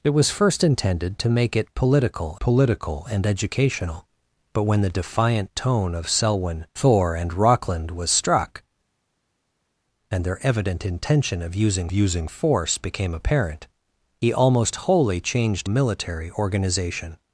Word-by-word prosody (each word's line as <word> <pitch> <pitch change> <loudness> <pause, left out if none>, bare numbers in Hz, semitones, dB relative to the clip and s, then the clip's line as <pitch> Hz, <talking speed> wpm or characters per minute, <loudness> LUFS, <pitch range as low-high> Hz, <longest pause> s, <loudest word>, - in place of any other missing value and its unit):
It 145 - +3
was 145 -1 +4
first 200 -4 +2
intended 95 - +1
to 115 - +1
make 120 -1 +1
it 110 - -2
political 120 - +1
political 115 - +1
and 100 -2 -2
educational, 100 -3 -1 0.5
but 105 -2 0
when 105 -1 +2
the 95 - 0
defiant 105 +3 -1
tone 105 -9 -1
of 85 0 -5
Selwyn, 90 -7 0
Thor 100 -11 +3
and 85 0 -5
Rockland 95 -5 +2
was 85 -2 -3
struck, - - +2 1.5
and 90 -1 -3
their 95 +8 -5
evident 105 -8 -1
intention 95 - 0
of 85 +2 -8
using 100 -5 0
using 95 -5 0
force - - 0
became 95 -4 -5
apparent, 85 - -2 0.5
he 115 0 +1
almost 125 -3 +2
wholly 145 - +3
changed 100 0 -1
a - - -9
military 100 -9 -2
organization. 90 -5 -2
100 Hz, 140 wpm, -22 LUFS, 85-120 Hz, 1.5 s, was